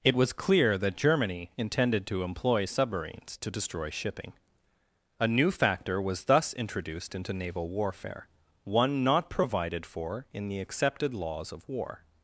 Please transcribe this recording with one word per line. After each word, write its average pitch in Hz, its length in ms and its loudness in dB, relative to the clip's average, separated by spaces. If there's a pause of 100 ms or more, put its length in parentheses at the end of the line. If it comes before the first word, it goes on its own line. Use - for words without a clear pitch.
It 131 120 6
was 127 180 4
clear 127 460 4
that 98 160 0
Germany 104 640 0
intended 113 500 0
to 92 160 0
employ 101 420 0
submarines 95 720 -4
to - 140 -6
destroy 82 400 -4
shipping. - 420 -6 (880)
A 113 80 2
new 127 240 4
factor 98 500 0
was 95 220 -2
thus 156 320 4
introduced 85 580 -6
into 95 200 -6
naval 87 360 -4
warfare, 98 580 -4 (360)
one 127 400 2
not 147 260 2
provided 87 560 -2
for 85 460 -6
in 104 160 -6
the 98 140 -4
accepted 139 520 -2
laws 80 380 -6
of 82 160 -16
war. 117 380 -8 (180)